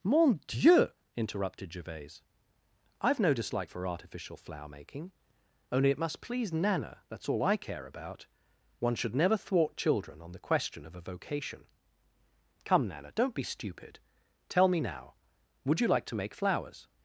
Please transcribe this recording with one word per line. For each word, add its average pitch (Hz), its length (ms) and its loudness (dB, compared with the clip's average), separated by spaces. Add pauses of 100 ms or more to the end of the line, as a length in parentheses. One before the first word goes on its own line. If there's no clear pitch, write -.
"Mon 262 440 6
Dieu!" 226 420 6 (260)
interrupted 98 560 -4
Gervaise, 80 520 -10 (760)
"I've 269 180 2
no 170 160 4
dislike 110 340 -4
for 90 180 -6
artificial 87 520 -8
flower 76 300 -12
making. 107 440 -12 (640)
Only 135 160 4
it 139 80 2
must 160 240 -4
please 233 320 -4
Nana, 160 560 -2
that's - 180 -8
all 123 160 0
I 202 140 2
care 73 280 -8
about; 80 400 -10 (540)
one 120 160 2
should 107 180 -4
never 180 220 2
thwart 175 400 0
children 95 460 -2
on 85 100 -12
the 87 140 -14
question 87 400 -2
of 82 100 -14
a 87 60 -10
vocation. 95 640 -8 (1000)
Come 143 240 4
Nana, 73 240 -10
don't 247 240 0
be 139 80 -2
stupid; - 560 -10 (480)
tell 185 220 4
me 175 100 2
now, 76 360 -6 (520)
would 156 140 2
you 233 80 2
like 131 180 2
to 117 100 -6
make 101 200 -4
flowers?" 151 560 -4 (160)